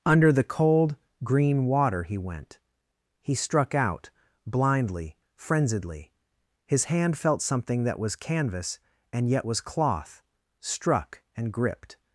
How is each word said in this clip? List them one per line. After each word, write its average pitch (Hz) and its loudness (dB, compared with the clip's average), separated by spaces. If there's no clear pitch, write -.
Under 160 8
the 135 4
cold, 156 2
green 139 2
water 127 2
he 98 -6
went. 87 -10
He 139 -2
struck 143 0
out, 117 -2
blindly, 117 0
frenziedly. 104 -2
His 139 0
hand 170 0
felt 156 0
something 120 -2
that 117 -2
was 107 -4
canvas 127 -4
and 120 0
yet 127 0
was 113 -4
cloth 120 -4
struck, - -2
and 113 -4
gripped. - -4